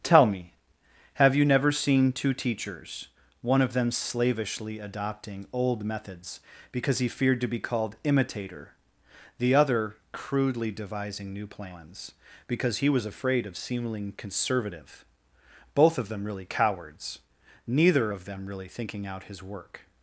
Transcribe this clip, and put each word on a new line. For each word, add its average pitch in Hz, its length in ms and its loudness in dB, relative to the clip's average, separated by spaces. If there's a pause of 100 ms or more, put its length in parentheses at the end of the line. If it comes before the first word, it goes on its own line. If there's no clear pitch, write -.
Tell 156 220 10
me, 95 260 -4 (640)
have 135 200 6
you 147 100 4
never 143 260 4
seen 135 400 4
two 135 220 -2
teachers, - 760 -6 (320)
one 131 200 2
of 120 120 0
them 120 180 2
slavishly 110 880 -2
adopting 104 760 -8
old 123 320 0
methods 101 540 -8 (320)
because 123 260 -2
he 127 100 0
feared 131 340 0
to 123 60 -2
be 110 120 -4
called 110 440 -4
"imitator," 104 720 0 (640)
the 123 160 2
other 123 440 2 (140)
crudely 127 600 -2
devising 101 600 -8
new 101 140 -8
plans 90 680 -14 (340)
because 120 320 -2
he 143 100 2
was 127 160 2
afraid 120 400 -2
of 92 100 -10
seeming 113 600 -6
conservative, 101 880 -4 (680)
both 160 240 6
of 104 100 -4
them 101 140 -6
really 98 220 -6
cowards, 90 760 -2 (480)
neither 139 440 4
of 95 160 -6
them 95 220 -8
really 95 220 -8
thinking 104 360 -6
out 95 200 -8
his 95 180 -14
work? 95 420 -12 (180)